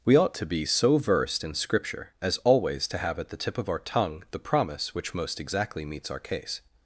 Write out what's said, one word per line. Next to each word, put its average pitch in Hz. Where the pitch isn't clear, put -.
We 123
ought 175
to -
be 78
so 135
versed 90
in 78
Scripture -
as 92
always 87
to -
have 85
at 82
the -
tip -
of 104
our 85
tongue 87
the 82
promise 87
which -
most 82
exactly 90
meets 73
our 65
case. -